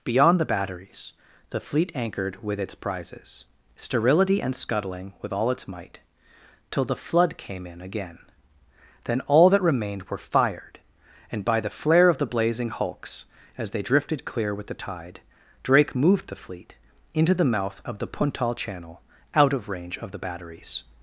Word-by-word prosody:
Beyond 140 +9 +6
the 160 - +2
batteries 95 - -4 0.4
the - - -2
fleet 165 +5 -1
anchored 95 -6 -4
with 105 -1 -4
its 95 - -5
prizes, - - -6 0.3
sterility 175 - +3
and 130 - -2
scuttling 100 -6 -3
with 105 - -7
all 110 +5 +1
its 130 - -4
might, 90 -1 -12 0.7
till 135 - +1
the 130 +1 -1
flood 175 +5 +2
came 90 -2 -9
in 85 0 -14
again. 95 -2 -8 0.9
Then 120 +1 0
all 160 +7 +8
that 200 0 +4
remained 105 - 0
were - - -6
fired, - - 0 0.5
and 105 - -3
by 115 +1 +2
the 105 -2 -3
flare 175 +4 +6
of 170 - +3
the 145 - 0
blazing 115 0 0
hulks - - -5 0.3
as 105 -3 -4
they 105 -2 -3
drifted 145 +4 +1
clear 105 -4 -2
with 105 0 -9
the - - -6
tide, - - -9 0.5
Drake 140 +1 +5
moved 180 +9 +4
the - - -8
fleet 90 -1 -14 0.4
into 160 +3 +4
the 175 - +2
mouth 100 -6 -1
of 100 - -7
the - - -4
Puntal 125 -5 -1
channel 85 -7 -8 0.3
out 145 -2 +7
of 120 -5 -2
range 90 -3 -6
of 95 - -10
the - - -8
batteries. 85 -2 -2
115 Hz, 170 wpm, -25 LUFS, 95-145 Hz, 0.9 s, all